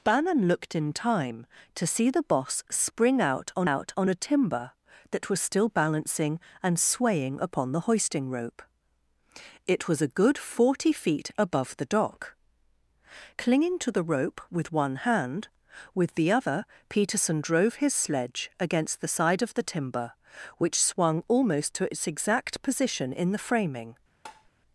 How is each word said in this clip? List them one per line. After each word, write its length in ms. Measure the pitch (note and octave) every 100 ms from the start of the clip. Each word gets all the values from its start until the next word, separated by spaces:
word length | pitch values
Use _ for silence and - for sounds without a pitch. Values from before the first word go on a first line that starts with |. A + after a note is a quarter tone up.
Bannon 440 | - A#3+ E4+ D#4 F3+
looked 280 | D#3+ -
in 180 | E3 D3+
time 520 | - A#3+ G#3+ B2+ A2+ A#2 - -
to 100 | -
see 240 | E3 - A#3
the 140 | E4+
boss 400 | - C#3+ C3 - -
spring 500 | - - - A#3 C4+
out 300 | D#3 C3 -
on 140 | -
out 280 | F3 C#3 - -
on 140 | F#3+
a 60 |
timber 560 | F3+ - D4 G#3+ A#2+ B2 _ _ - _
that 180 | - -
was 100 | F#3+
still 300 | - F#3+ A3
balancing 720 | - D#3 D#3 - - D3+ D#3+ - -
and 160 | F#3 E3+
swaying 640 | - - B3 E3+ C3 C#3
upon 320 | F3 - B2+
the 140 | D#3 G3
hoisting 420 | A3+ - D3+ C3
rope. 340 | B2+ A#2 - - _ _ _ _ _ _ - - - -
It 220 | - -
was 120 | D#3
a 120 | D3
good 240 | - A3 D4
forty 560 | - - A#3+ C4+ E4
feet 380 | D4 - D3+ - -
above 380 | G3 C#3+ B2+
the 100 | -
dock. 520 | C#3 G#3+ C#3 - - _ _ _ _ _ _ _ _ - - -
Clinging 420 | A#3+ C4 E4+ F4+
to 120 | -
the 120 | G#3
rope 380 | E3 C#3+ D3 - -
with 220 | F3 D3+
one 260 | D#3 C#3 C3
hand, 520 | B3 A3 B2+ E3 - _ _ - -
with 220 | F#3+ F3
the 160 | - E3
other 340 | A#3+ E3+ D3 - - _
Peterson 540 | G#3+ G3+ F#3+ - D#3
drove 340 | D3 E3 G#3+
his 180 | - C#4+
sledge 560 | - - C#3 B2 - - -
against 400 | E3 E3 D#3 -
the 100 | D#3
side 320 | - E3 F3+
of 120 | A3+
the 80 | -
timber 500 | D#3 E3+ C3 A#2+ A#2 - _ - - -
which 260 | E3 -
swung 400 | - - E3 D#3+ -
almost 460 | A#3+ B3+ D3 -
to 120 | -
its 220 | G3 D#3 -
exact 560 | D3 - A#3+ - -
position 500 | - B3 B3+ - B2+
in 200 | - F3+
the 120 | G3+
framing. 540 | - A#3 F3+ B2+ A2+ A2+ _ _ - - _ _ _